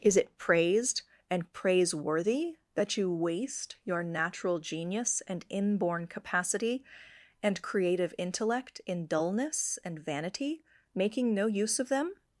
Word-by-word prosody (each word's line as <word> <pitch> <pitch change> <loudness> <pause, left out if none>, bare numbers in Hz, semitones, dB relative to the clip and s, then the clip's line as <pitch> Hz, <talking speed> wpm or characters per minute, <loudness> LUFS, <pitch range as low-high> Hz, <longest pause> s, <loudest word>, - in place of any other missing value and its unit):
Is 210 -3 +7
it - - +3
praised 195 +9 +4 0.3
and 180 -1 -2
praiseworthy 185 - +2 0.2
that 205 +1 +1
you 190 -4 +1
waste 170 +10 -2
your 175 -3 0
natural 170 +2 -1
genius 170 +9 -1
and 185 -3 -6
inborn 190 -4 0
capacity 205 +6 0 0.6
and 200 -3 +2
creative 180 -3 +1
intellect 220 +8 -2
in 175 -3 -4
dullness 195 - +1
and 170 -4 -8
vanity, 180 - -4 0.3
making 215 +5 +2
no 200 0 +2
use 220 +1 +2
of 260 - -1
them? 290 +8 0
190 Hz, 125 wpm, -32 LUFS, 170-225 Hz, 0.6 s, Is